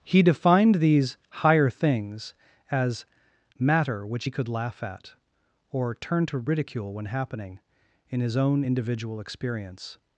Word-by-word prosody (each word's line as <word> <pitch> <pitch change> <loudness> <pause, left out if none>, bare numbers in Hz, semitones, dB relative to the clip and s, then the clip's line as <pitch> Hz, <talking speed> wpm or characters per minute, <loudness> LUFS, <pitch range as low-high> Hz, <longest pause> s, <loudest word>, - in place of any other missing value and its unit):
He 185 +1 +6
defined 180 +5 +6
these 150 -6 +3
"higher 155 -3 +4
things" 110 -7 -2 0.4
as 125 -5 -2 0.5
matter 130 -6 +1
which 115 +2 -6
he 135 - -4
could 135 -3 -5
laugh 115 0 -6
at, - - -11 0.6
or 125 -3 -3
turn 170 +7 -2
to 140 - -5
ridicule 125 -6 -4
when 105 +1 -9
happening 105 -6 -7 0.5
in 125 - -3
his 120 0 -2
own 140 +1 +2
individual 120 -4 -3
experience. 105 -4 -9
130 Hz, 135 wpm, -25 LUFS, 115-150 Hz, 0.6 s, He